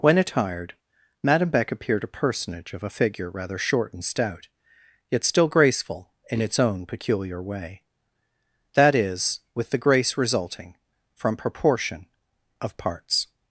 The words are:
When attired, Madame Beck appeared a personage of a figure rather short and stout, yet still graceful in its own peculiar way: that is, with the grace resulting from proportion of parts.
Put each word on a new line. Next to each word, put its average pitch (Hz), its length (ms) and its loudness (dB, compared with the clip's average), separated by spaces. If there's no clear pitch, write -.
When 156 160 6
attired, 92 560 -2
Madame 160 300 2
Beck 120 200 0
appeared 110 320 -2
a - 40 -8
personage - 680 -4
of - 80 -10
a 104 80 -6
figure 101 400 -2
rather 92 300 -8
short - 340 -2
and 90 100 -10
stout, 107 440 -4
yet 123 120 0
still 170 240 2
graceful 135 640 2
in 113 100 -2
its 107 160 -2
own 98 300 0
peculiar 95 520 -4
way: 95 440 -10
that 143 220 6
is, 95 460 -2
with 117 160 -4
the 139 80 0
grace 131 400 2
resulting 92 580 -4
from 110 240 -2
proportion 113 720 0
of - 180 -6
parts. - 500 -4